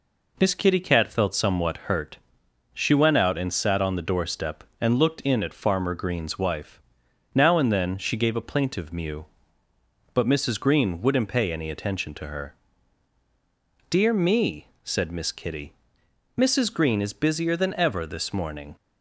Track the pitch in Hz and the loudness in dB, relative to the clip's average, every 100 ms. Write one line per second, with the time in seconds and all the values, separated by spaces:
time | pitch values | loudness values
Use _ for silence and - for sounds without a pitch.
0 | _ _ _ _ 185 - 196 185 180 127 | _ _ _ _ 0 4 2 2 4 4
1 | 107 - 101 - 101 90 85 78 - 87 | 4 0 0 2 0 2 0 -2 -2 -2
2 | 76 - _ _ _ _ _ - - 143 | -2 -14 _ _ _ _ _ -6 2 4
3 | 156 143 92 82 90 - 107 98 95 90 | 4 4 2 2 -2 0 0 2 0 0
4 | 82 90 85 - 78 - - _ 117 123 | -2 -2 -2 -4 -6 -8 -18 _ 0 4
5 | 160 160 139 123 87 - 107 95 90 87 | 2 0 -2 0 -2 -2 0 0 0 -2
6 | 92 87 80 - 92 80 - - _ _ | -2 -4 -6 -4 -2 -2 -8 -20 _ _
7 | _ _ _ 135 151 175 127 101 90 95 | _ _ _ 4 4 4 2 2 0 -2
8 | - 110 113 113 - 143 135 - 80 85 | -4 0 0 -2 -4 -2 -2 -4 -6 -6
9 | 78 76 78 _ _ _ _ _ _ _ | -6 -8 -12 _ _ _ _ _ _ _
10 | _ - 117 135 - 107 131 151 107 85 | _ 0 2 0 0 -2 2 2 2 0
11 | 117 135 104 123 98 80 80 76 101 95 | 0 0 0 0 -2 -2 -6 -6 -4 -4
12 | - 73 76 73 69 _ _ _ _ _ | -6 -10 -8 -8 -10 _ _ _ _ _
13 | _ _ _ _ _ _ _ _ _ 175 | _ _ _ _ _ _ _ _ _ 2
14 | 220 220 175 233 151 147 _ _ - - | 2 2 2 2 0 -4 _ _ -6 -4
15 | 82 85 78 - 85 78 73 _ _ _ | -2 -4 -6 -6 -8 -8 -12 _ _ _
16 | _ _ _ - 262 - 233 - 151 104 | _ _ _ -2 0 2 -2 0 2 2
17 | 101 - 156 156 165 170 190 - 175 95 | -2 -2 -2 0 -2 0 -2 0 -2 -2
18 | 82 82 - 98 80 73 71 - _ _ | -6 -6 -4 -4 -4 -6 -12 -18 _ _